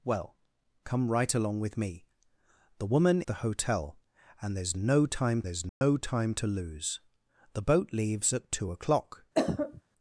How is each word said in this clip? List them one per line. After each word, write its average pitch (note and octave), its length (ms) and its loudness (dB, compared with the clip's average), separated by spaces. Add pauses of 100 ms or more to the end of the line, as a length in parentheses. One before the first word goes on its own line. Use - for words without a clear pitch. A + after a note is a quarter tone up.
Well, G2+ 320 -2 (480)
come B2 280 0
right A#2 240 2
along G#2+ 240 0
with G#2+ 180 -4
me. F#2+ 280 -6 (760)
The G#2 80 -4
woman F3 400 4
the - 180 -6
hotel, G2+ 540 -2 (420)
and G2+ 160 -4
there's F2+ 180 -4
no C3 300 4
time A#2 400 0
there's F2 180 -6
no C#3 320 2
time A2+ 400 -2
to - 120 -2
lose. E2+ 540 -6 (540)
The G#2 80 -4
boat D#3 320 2
leaves G#2+ 400 0
at - 160 -6
two F#2 200 -4
o'clock." - 540 -2 (760)